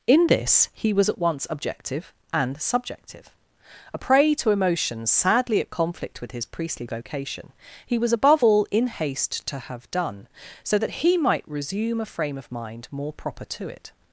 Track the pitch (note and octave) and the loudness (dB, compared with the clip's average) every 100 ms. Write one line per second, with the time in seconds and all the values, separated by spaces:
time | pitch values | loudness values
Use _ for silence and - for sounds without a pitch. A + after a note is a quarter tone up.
0 | - D4+ E4+ C3+ - - - - A3 G3 | 6 6 6 2 2 2 2 0 0 2
1 | G3 - E3+ C#3+ - D3+ A2 - - C#3+ | 2 2 0 0 -6 -4 -4 -6 -6 -8
2 | - _ _ E3 B2+ D3 - B3 - - | -8 _ _ -2 -2 -4 -2 -2 -4 -14
3 | - - - _ _ _ - - - - | -14 -20 -20 _ _ _ -20 -20 -12 -10
4 | - C4 D#4 D4 A3+ G3+ F#3 E3+ - A2+ | 4 6 6 2 2 2 2 0 -2 -4
5 | A2+ G3+ A#3+ B3+ B3 G#3 - - E3+ - | 0 2 4 2 2 0 0 -2 -2 -2
6 | - - - B2 - - E3 - A#2+ A#2 | -10 -8 -10 -8 -8 -6 -6 -6 -6 -8
7 | - C#3+ C#3 - - _ - - - A#3+ | -6 -8 -6 -10 -14 _ -20 -20 -2 0
8 | A3+ A3+ C#4+ D4+ A3+ G#3 - A3 B3 - | 2 4 6 6 6 4 2 0 0 -2
9 | D3+ C3 - - - C#3 - B2 _ F3 | -4 -4 -6 -6 -8 -10 -8 -12 _ -4
10 | D#3+ G2+ G2+ - - - - G#3 F#3 - | -4 -6 -16 -20 -20 -14 0 0 0 0
11 | E4+ F4+ C#4 D#3+ - D3 C#3 G3 A3+ A3+ | 2 4 2 0 -2 -6 -4 -2 -2 -2
12 | A3 - D3 C#3 - A#2+ A2+ A2+ - C#3 | -4 -4 -4 -4 -8 -8 -8 -10 -10 -6
13 | C#3+ - D3+ - - - F3+ - - _ | -6 -6 -8 -8 -12 -8 -8 -10 -16 _
14 | _ | _